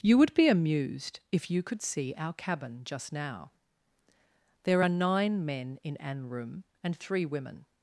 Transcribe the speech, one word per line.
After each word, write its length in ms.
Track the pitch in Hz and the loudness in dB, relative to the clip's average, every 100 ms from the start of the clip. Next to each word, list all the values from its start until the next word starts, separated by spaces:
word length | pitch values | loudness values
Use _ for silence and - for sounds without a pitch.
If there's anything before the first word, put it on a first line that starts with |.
You 160 | 208 247 | 8 8
would 160 | 302 | 8
be 140 | - 320 | 6 6
amused 720 | 185 160 151 139 135 - - _ | 6 4 2 0 -6 -10 -14 _
if 200 | 185 - | -2 0
you 100 | 175 | -2
could 200 | 180 220 | -2 -6
see 320 | - - 131 - | -4 -4 -6 -6
our 160 | 156 | -8
cabin 480 | 170 - 165 131 120 | -6 -4 -4 -6 -12
just 300 | 123 139 - | -10 -10 -8
now. 380 | 147 147 104 73 _ _ _ _ _ _ _ _ _ _ _ | -8 -6 -10 -14 _ _ _ _ _ _ _ _ _ _ _
There 180 | - 185 | 2 4
are 80 | 180 | 4
nine 560 | 175 180 190 208 208 | 2 2 2 0 -2
men 340 | 151 135 127 135 | -4 -6 -8 -8
in 140 | 156 143 | -8 -8
an 320 | 143 139 127 | -8 -8 -8
room 340 | 123 117 160 - _ | -8 -8 -12 -16 _
and 120 | 180 | -6
three 300 | 165 - 190 | -6 -4 -2
women. 400 | 160 147 127 - - _ | -2 -4 -8 -14 -20 _